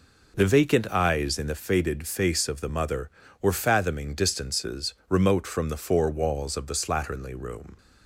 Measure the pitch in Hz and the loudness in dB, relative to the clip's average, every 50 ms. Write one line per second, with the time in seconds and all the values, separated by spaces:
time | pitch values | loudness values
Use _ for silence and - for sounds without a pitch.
0 | _ _ _ _ _ _ - - 98 95 120 143 151 147 - 123 107 - - 92 | _ _ _ _ _ _ 0 2 4 6 6 4 6 6 2 2 2 0 0 2
1 | 90 87 80 76 73 71 69 - 73 73 76 - - - 98 92 80 80 73 73 | 2 4 2 2 0 -2 -2 -4 -4 -4 -6 -6 -2 2 2 2 2 0 -2 -4
2 | 80 - - - 98 90 80 - - - 71 71 73 71 76 80 80 73 73 65 | -6 -8 -2 0 0 2 2 0 -2 -2 -4 -6 -6 -4 -2 -2 -2 -2 -2 -6
3 | 65 - _ - - - - _ - 98 90 - - 120 113 107 92 87 78 73 | -6 -10 _ -20 -20 -20 -12 _ 2 2 2 2 2 2 2 4 2 0 -2 -4
4 | 71 71 73 - 95 90 - - 67 65 64 - - 57 62 69 - - - _ | -6 -8 -2 0 0 0 0 -2 -6 -4 -4 -4 -4 -4 -6 -6 -6 -8 -8 _
5 | _ _ 92 92 95 98 98 90 - - - 87 80 78 76 73 - - 92 85 | _ _ 4 4 6 6 4 2 0 -4 -4 -2 -2 -2 -4 -6 -2 2 2 4
6 | 80 78 76 78 80 80 73 71 71 69 - 73 69 67 71 - - - 82 78 | 4 2 0 0 -2 0 0 -2 -4 -6 -6 -8 -6 -4 -6 -4 -2 -2 -2 -2
7 | 76 - 69 65 65 65 64 64 64 60 60 55 - - - _ _ _ _ _ | -2 -4 -8 -10 -8 -10 -10 -10 -10 -10 -10 -12 -14 -18 -20 _ _ _ _ _
8 | _ | _